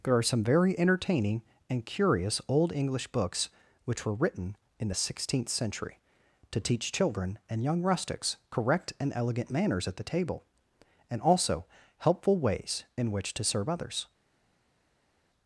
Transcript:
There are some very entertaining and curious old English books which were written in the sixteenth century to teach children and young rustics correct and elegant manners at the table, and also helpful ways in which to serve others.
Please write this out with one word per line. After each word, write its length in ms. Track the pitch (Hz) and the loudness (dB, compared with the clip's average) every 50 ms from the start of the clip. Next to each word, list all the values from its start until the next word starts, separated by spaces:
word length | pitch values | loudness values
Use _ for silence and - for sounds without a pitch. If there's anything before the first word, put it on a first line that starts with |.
| - | 2
There 120 | 135 127 | 4 2
are 80 | 117 117 | 4 4
some 200 | - - 117 104 | 2 2 2 4
very 340 | 117 135 170 180 190 180 170 | 4 4 6 6 4 4 4
entertaining 640 | 175 185 185 180 - - 185 135 104 104 107 113 - _ _ _ _ _ | 4 4 4 2 2 0 2 2 2 2 0 -2 -4 _ _ _ _ _
and 160 | 131 123 113 | -4 -4 -4
curious 560 | - - - 202 - 135 90 87 107 - - - - | -6 -2 2 4 4 4 4 2 -2 -2 -4 -2 2
old 240 | 127 147 170 170 | 2 2 2 2
English 360 | - 143 139 135 131 127 - - | 0 -2 -2 -2 -2 -4 -6 -2
books 420 | - 123 95 87 - - - - _ _ _ _ _ _ _ | -2 -2 -2 0 -2 -6 -6 -6 _ _ _ _ _ _ _
which 220 | - 120 - - | -6 -6 -2 -2
were 80 | 113 104 | -4 -2
written 420 | 110 156 190 - - 90 90 104 _ _ _ _ _ | 0 -2 -2 -2 -4 -8 -8 -8 _ _ _ _ _
in 120 | - 104 | -4 -4
the 60 | 92 | -2
sixteenth 540 | - - - - - - - - 131 113 - | -4 -4 -6 -6 -8 -4 -2 -2 -2 -2 -2
century 520 | - - 127 101 - - - - - _ _ _ _ _ _ _ _ _ - _ | -4 -4 -4 -4 -4 -6 -10 -10 -12 _ _ _ _ _ _ _ _ _ -20 _
to 80 | - 113 | -6 -4
teach 320 | - - 120 113 - - | 0 0 0 0 -2 -6
children 460 | - - 190 160 104 98 90 92 101 - _ - | -2 0 0 0 0 -2 -4 -4 -4 -8 _ -6
and 160 | 113 110 117 | -4 -2 0
young 180 | 143 165 175 | 0 0 0
rustics 540 | 175 190 185 175 - - - - - - - _ _ _ | 2 0 0 0 -2 -6 -8 -4 -4 -6 -6 _ _ _
correct 420 | - 131 110 120 151 180 - - - _ | -4 0 2 2 2 2 0 -8 -6 _
and 120 | 143 139 - | -4 -2 0
elegant 360 | 120 120 123 117 120 117 - | 0 -2 0 -2 -2 -4 -2
manners 380 | 127 147 208 190 107 90 - 101 | -2 0 0 0 0 0 -2 -4
at 80 | 90 | -6
the 80 | - - | -8 -8
table, 400 | - - 175 185 - 85 80 _ _ _ _ _ _ _ _ - _ _ _ _ _ | -4 -2 -2 -2 -2 -4 -8 _ _ _ _ _ _ _ _ -20 _ _ _ _ _
and 120 | 123 110 | -8 0
also 420 | - 156 185 175 - - 85 80 - _ - - - _ _ _ | 4 4 4 4 4 0 0 -2 -4 _ -20 -20 -20 _ _ _
helpful 380 | - 151 180 - - 196 196 | 2 2 2 4 4 2 4
ways 480 | 185 139 110 90 - - - - - - _ _ - | 4 4 2 0 0 -4 -8 -8 -8 -8 _ _ -2
in 120 | 123 113 | -2 0
which 220 | 101 98 95 - - | 0 -2 -4 -4 -6
to 100 | - 107 | -2 -2
serve 260 | - - 107 101 104 | 0 0 0 -2 -2
others. 380 | 170 170 - 113 - - - _ _ _ _ _ _ _ _ _ _ _ _ _ _ _ _ _ _ _ _ _ _ _ _ _ _ _ _ | -4 -4 -6 -8 -8 -10 -10 _ _ _ _ _ _ _ _ _ _ _ _ _ _ _ _ _ _ _ _ _ _ _ _ _ _ _ _